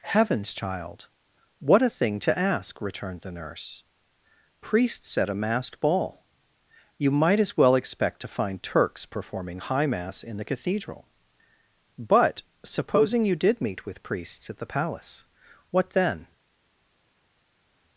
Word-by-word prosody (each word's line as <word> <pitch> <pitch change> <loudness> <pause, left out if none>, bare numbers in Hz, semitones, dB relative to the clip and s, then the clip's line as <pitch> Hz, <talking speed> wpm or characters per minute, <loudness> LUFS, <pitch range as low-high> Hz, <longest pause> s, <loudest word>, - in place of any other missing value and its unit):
"Heavens, 200 - +2
child, 95 -4 -7 0.5
what 215 +6 +6
a 255 - +4
thing 105 - -2
to - - +1
ask!" 190 -7 0
returned 95 -3 -7
the 95 - -11
nurse. 80 -4 -6 0.8
"Priests 235 +3 +3
at - - +1
a 100 - -3
masked 115 +5 -1
ball! - - -1 0.7
You 140 -1 +2
might 160 +8 +4
as 210 -3 +3
well 130 0 +7
expect 130 - +1
to - - -5
find 95 -2 -5
Turks - - +1
performing 90 0 -9
high 130 +10 -1
mass 95 -8 -2
in 115 -3 -10
the 105 +1 -9
cathedral. 180 - -5 0.9
But - - +3 0.2
supposing 220 +1 +3
you 190 -3 +2
did 205 +8 +2
meet 95 - -5
with - - -12
priests 85 -1 -4
at - - -10
the - - -9
palace, - - -5 0.5
what 185 +1 +1
then?" 170 - 0
125 Hz, 135 wpm, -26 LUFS, -, 0.9 s, well